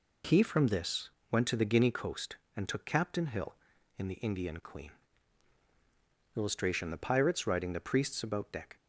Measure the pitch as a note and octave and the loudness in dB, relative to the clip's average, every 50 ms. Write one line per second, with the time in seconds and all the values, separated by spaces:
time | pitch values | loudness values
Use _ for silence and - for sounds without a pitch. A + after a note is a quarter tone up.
0 | _ _ _ _ - - D#3 F#3 A3+ - - D#3+ D3 A2 G#2 F2 F2 - - - | _ _ _ _ 2 6 6 6 6 6 4 4 4 4 4 0 -2 -4 -6 -6
1 | - - _ _ _ _ - A2+ B2 - - A2 A2 G2+ A2+ A2+ A#2 A#2+ A#2 - | -8 -10 _ _ _ _ 2 2 2 2 2 0 2 4 6 6 6 4 2 -2
2 | - F#2 - - - - - - _ _ _ G#2 G2 - - G#2 _ - - D3 | -6 -6 -6 -8 -10 -12 -12 -18 _ _ _ -6 -6 -4 -6 -8 _ 0 0 0
3 | F3+ - - F3 E3+ D3 G#2+ G2+ D#2+ - - _ _ _ _ _ _ _ _ - | 0 0 -2 -4 -4 -2 -2 -4 -6 -6 -10 _ _ _ _ _ _ _ _ -6
4 | F#2+ F#2+ F#2 - - A2 G2+ F#2 F2+ E2+ D#2+ E2 _ - - D2 C#2 D#2 - _ | -6 -6 -4 -4 -4 -2 -2 -2 -4 -4 -6 -8 _ -12 -14 -14 -14 -14 -20 _
5 | _ _ _ _ _ _ _ _ _ _ _ _ _ _ _ _ _ _ _ _ | _ _ _ _ _ _ _ _ _ _ _ _ _ _ _ _ _ _ _ _
6 | _ _ _ _ _ _ _ A2+ G#2+ G2+ - - - F#2 F2+ - F#2 E2 E2 D#2+ | _ _ _ _ _ _ _ -4 -2 -2 -2 0 0 0 0 -2 -4 -6 -6 -8
7 | - - B2+ C3 C3+ E3+ F3 - - G#2+ F#2 F2+ F2+ F2+ F2 E2+ _ - - C3 | -2 0 2 4 4 2 0 0 0 0 0 0 0 -2 -6 -6 _ 0 0 0
8 | C#3 - - - - A2 G#2+ G#2 - _ - D#2+ - _ - _ _ | 0 0 -6 -8 -6 -4 -4 -4 -4 _ -10 -12 -12 _ -20 _ _